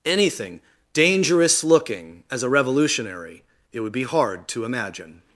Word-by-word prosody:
Anything 165 - -1 0.3
dangerous 170 0 +4
looking 85 - 0
as 130 -2 -4
a 125 - -3
revolutionary 130 - -1 0.3
it 115 - -9
would 110 -1 -8
be 130 +1 -3
hard 120 - -2
to 115 -1 -6
imagine. 95 -9 -8
130 Hz, 135 wpm, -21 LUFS, -, 0.3 s, dangerous